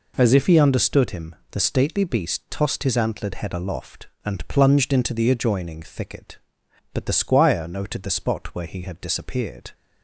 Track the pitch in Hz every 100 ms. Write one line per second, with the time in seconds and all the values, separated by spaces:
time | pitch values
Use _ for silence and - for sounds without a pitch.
0 | _ - 120 135 - 165 143 127 - 143
1 | 123 90 80 - _ - - 127 147 -
2 | 196 110 85 - _ - 147 - 139 120
3 | 113 107 104 - 98 87 92 73 - -
4 | - _ 104 95 - 139 135 143 - 131
5 | 120 113 113 123 120 101 85 80 - -
6 | 101 - - - _ _ _ _ _ 123
7 | - - - 131 160 95 82 95 101 98
8 | 95 - - 95 - 90 85 95 87 82
9 | 87 - - 127 101 64 - _ _ _